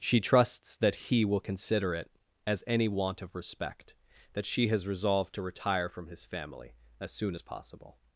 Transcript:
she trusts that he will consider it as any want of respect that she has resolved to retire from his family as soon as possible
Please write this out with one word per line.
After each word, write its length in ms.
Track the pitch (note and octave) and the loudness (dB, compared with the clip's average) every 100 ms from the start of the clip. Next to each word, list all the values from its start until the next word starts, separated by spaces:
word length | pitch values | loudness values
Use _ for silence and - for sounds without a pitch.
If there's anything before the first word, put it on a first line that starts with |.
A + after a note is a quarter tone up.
she 160 | - A#2+ | 4 2
trusts 560 | - B2 A#2+ - - - | 6 6 6 0 -12 2
that 180 | G#2+ | 2
he 280 | - - A#2+ | 2 0 2
will 160 | G#2 G2 | 4 2
consider 540 | - F#2+ - G#2+ F#2+ | 0 -6 0 0 2
it 160 | E2+ - _ _ _ - | -2 -6 _ _ _ -4
as 160 | G#2 | -2
any 220 | - A#2 A2+ | 0 2 2
want 340 | G2 F#2+ F#2 | 2 -2 -4
of 140 | F2+ | -8
respect 580 | F2+ - - D#2 - - - _ - - | -8 -10 -6 -8 -8 -20 -20 _ -20 -8
that 140 | - G2+ | -6 -4
she 200 | - A2+ | 0 2
has 180 | G#2+ F#2 | 2 0
resolved 460 | F#2 G2+ G2 F#2+ | -2 2 2 0
to 80 | - | -6
retire 460 | F#2 - G2+ F#2+ F2 | -8 -6 -2 0 -2
from 180 | - E2 | -6 -12
his 180 | E2+ | -14
family 480 | - F2+ D2+ C2 B1 - - - | -10 -8 -8 -12 -16 -20 -20 -12
as 120 | F#2+ | -10
soon 260 | - G#2 | -4 -4
as 80 | E2+ | -4
possible 560 | - G#1+ - - - - _ | -8 -12 -12 -18 -20 -20 _